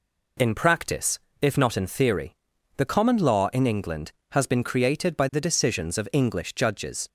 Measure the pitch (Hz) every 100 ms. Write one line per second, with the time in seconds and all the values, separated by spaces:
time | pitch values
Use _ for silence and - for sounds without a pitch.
0 | _ _ _ - 120 107 170 165 - -
1 | - - _ _ 147 143 123 107 95 -
2 | 131 90 71 _ _ _ _ - 135 -
3 | 233 240 151 104 95 127 131 104 90 78
4 | 78 _ _ 139 131 123 117 131 123 151
5 | 180 156 135 151 165 - 135 98 82 -
6 | 104 147 123 95 - - 120 101 69 -
7 | -